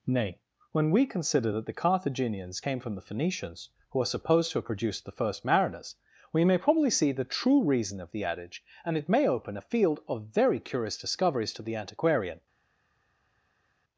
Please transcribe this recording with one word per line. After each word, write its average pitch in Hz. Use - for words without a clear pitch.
Nay, 117
when 156
we 226
consider 147
that 110
the 110
Carthaginians 123
came 131
from 104
the 95
Phoenicians 110
who 131
are 120
supposed 165
to -
have -
produced 107
the 98
first 107
mariners, 143
we 165
may 185
probably 302
see 143
the 131
true 269
reason 113
of 87
the 104
adage, 87
and 160
it 147
may 254
open 113
a 101
field 185
of 110
very 214
curious 113
discoveries 135
to -
the 110
antiquarian. 107